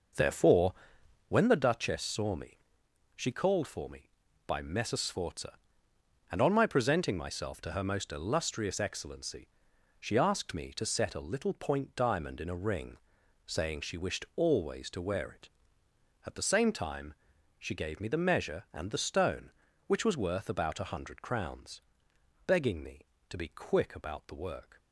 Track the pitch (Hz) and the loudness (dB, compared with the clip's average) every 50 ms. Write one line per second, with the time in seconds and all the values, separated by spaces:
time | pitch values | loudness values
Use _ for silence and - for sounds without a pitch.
0 | _ _ _ - 78 71 - - - 165 120 90 85 92 - - - - - - | _ _ _ 2 2 2 2 6 8 8 8 8 6 2 0 -6 -20 -20 -20 -20
1 | - - - _ _ _ 87 120 190 247 240 156 131 123 113 - - - 82 - | -20 -20 -20 _ _ _ 4 4 6 6 4 4 4 2 2 2 -2 -2 -2 -2
2 | - - - - 104 107 95 73 60 - - _ _ _ _ _ _ _ _ _ | -4 -6 -4 -2 -2 -2 -2 -4 -6 -12 -18 _ _ _ _ _ _ _ _ _
3 | _ _ _ - - 131 120 - - 190 196 180 135 - - - 73 65 69 67 | _ _ _ -4 -4 -4 -2 2 2 2 2 2 0 -4 -6 -8 -8 -8 -10 -16
4 | _ _ _ _ _ _ _ _ _ - 76 73 73 71 85 110 113 - - - | _ _ _ _ _ _ _ _ _ -4 -4 -4 -2 -2 -2 -2 0 0 -2 -4
5 | - - - - 87 80 - - - - - _ _ _ _ _ _ _ _ _ | -4 -4 -4 -4 -4 -4 -6 -8 -12 -12 -14 _ _ _ _ _ _ _ _ _
6 | _ _ _ _ _ _ - 90 123 165 208 220 226 - - 143 113 135 151 180 | _ _ _ _ _ _ 2 4 6 6 8 6 4 6 4 4 4 6 4 4
7 | 175 - 107 85 69 73 - - - 65 67 - - 85 80 95 98 98 98 98 | 2 0 -2 -2 -4 -6 -6 -6 -6 -8 -8 -8 -8 -4 -2 -2 0 0 -2 -2
8 | - - 76 71 80 101 135 165 - - - - 110 95 - - 107 95 - - | -2 -4 -6 -6 -2 -2 -2 0 -2 -2 -4 -2 -4 -2 -2 -2 -4 -4 -4 -8
9 | - 73 69 64 - - - - - _ _ _ _ _ _ _ _ _ _ _ | -10 -10 -12 -10 -10 -10 -10 -12 -16 _ _ _ _ _ _ _ _ _ _ _
10 | - - 104 107 156 196 202 - - - - 85 67 67 - - 110 - - - | -4 2 4 4 4 4 2 0 -4 -6 -6 -6 -6 -8 -6 -6 -4 -2 2 0
11 | 110 95 - 82 71 78 107 135 - 202 180 - - - 143 139 135 - _ - | 0 0 0 -6 -4 -4 -6 -2 -2 -4 -4 -2 -2 0 0 0 -2 -6 _ 0
12 | 123 120 104 87 76 67 65 - 80 85 90 87 92 110 101 78 64 62 60 - | 2 2 2 0 -2 -4 -6 -6 -4 -4 -4 -2 0 0 0 -2 -4 -8 -12 -16
13 | _ _ _ _ _ _ _ _ _ - - - 80 80 78 73 - - - 85 | _ _ _ _ _ _ _ _ _ -4 -2 0 0 0 -2 -4 -6 -8 -6 -4
14 | 87 90 - - - _ _ - 165 170 147 104 82 71 64 65 65 - - 92 | -4 -4 -4 -4 -8 _ _ 2 4 4 4 4 2 -2 -8 -8 -10 -8 -8 -4
15 | 87 98 101 92 65 57 - - - - _ _ _ _ _ _ _ _ _ _ | -2 -2 -2 -2 -2 -6 -10 -18 -20 -20 _ _ _ _ _ _ _ _ _ _
16 | _ _ _ _ _ - - - - - 185 208 233 226 - - 87 78 71 69 | _ _ _ _ _ -12 -8 -4 0 2 4 4 4 4 2 0 -4 -4 -4 -8
17 | 71 73 - _ _ _ _ _ _ _ _ _ - - 104 - 85 78 80 - | -10 -12 -14 _ _ _ _ _ _ _ _ _ -8 -6 -4 -4 -4 -6 -4 -6
18 | 98 110 143 160 175 185 170 113 - - 73 87 - _ - 76 82 101 - 135 | -4 -2 0 2 2 4 2 2 2 -2 -8 -8 -10 _ -8 -8 -6 -4 -4 -4
19 | - - - 196 185 139 78 60 62 - _ _ _ _ _ _ _ - 196 - | -4 0 2 4 4 4 2 -2 -8 -16 _ _ _ _ _ _ _ 0 0 2
20 | - 226 190 143 101 85 87 95 - - 87 - 85 78 78 - 101 - 98 76 | 2 0 2 2 0 0 0 0 -2 -2 -2 0 0 0 0 -4 -6 -6 -6 -8
21 | 69 - - - - - 127 113 92 71 65 60 - - - - _ _ _ _ | -8 -10 -14 -14 -6 -4 -2 -2 -2 -4 -6 -10 -14 -16 -18 -18 _ _ _ _
22 | _ _ _ _ _ _ _ _ _ - 185 180 139 120 90 78 67 65 67 - | _ _ _ _ _ _ _ _ _ 2 2 4 4 2 0 0 -8 -10 -14 -16
23 | - _ _ _ _ _ - 87 85 78 _ - - - - 185 - - - 85 | -20 _ _ _ _ _ -8 -8 -8 -8 _ -16 -4 2 2 2 2 2 -6 -10
24 | - 80 73 67 _ - - 71 85 92 73 62 - _ - _ _ _ | -8 -8 -8 -8 _ -12 -10 -8 -6 -6 -8 -8 -12 _ -20 _ _ _